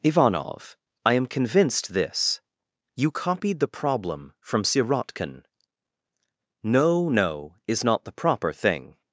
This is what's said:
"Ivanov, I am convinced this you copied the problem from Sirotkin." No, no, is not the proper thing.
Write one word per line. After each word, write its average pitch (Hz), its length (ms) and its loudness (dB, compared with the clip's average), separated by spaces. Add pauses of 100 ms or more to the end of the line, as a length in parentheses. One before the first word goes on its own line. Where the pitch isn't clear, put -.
"Ivanov, 131 720 2 (280)
I 117 80 6
am 127 120 2
convinced 127 680 0
this - 480 -2 (540)
you 147 160 0
copied 180 480 -4
the 139 80 2
problem 90 760 -4
from 107 220 -2
Sirotkin." 113 800 -2 (1200)
No, 165 460 2
no, 82 460 -2 (120)
is 113 160 -2
not 117 200 2
the - 80 -12
proper 123 400 -2
thing. 76 440 -2 (180)